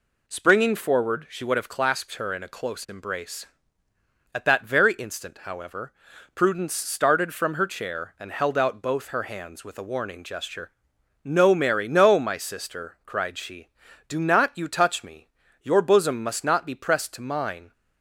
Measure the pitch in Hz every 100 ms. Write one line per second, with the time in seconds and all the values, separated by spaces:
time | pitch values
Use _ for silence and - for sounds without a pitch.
0 | _ _ _ - 170 202 226 214 - 131
1 | 113 113 160 - 123 123 - - 131 131
2 | - - 107 92 92 - 123 104 - 98
3 | 101 92 87 - - _ _ _ _ _
4 | _ _ _ 151 - 131 110 135 208 185
5 | 117 - 90 - - 90 87 95 127 _
6 | _ - - - 180 180 180 - - -
7 | 139 156 175 - 160 156 190 - 98 82
8 | 85 _ 101 - 147 139 131 110 123 135
9 | - 127 107 104 85 82 101 98 98 127
10 | 104 87 85 90 - - 85 _ _ _
11 | _ _ 139 165 190 180 135 107 107 170
12 | 208 190 113 92 - 95 - 90 85 _
13 | - 107 90 87 - 90 80 _ _ -
14 | _ 156 165 180 269 - 160 - 175 -
15 | 90 80 _ _ _ _ 123 185 165 202
16 | 156 120 113 - 147 170 160 131 - 156
17 | - - 127 147 123 87 85 _ _ _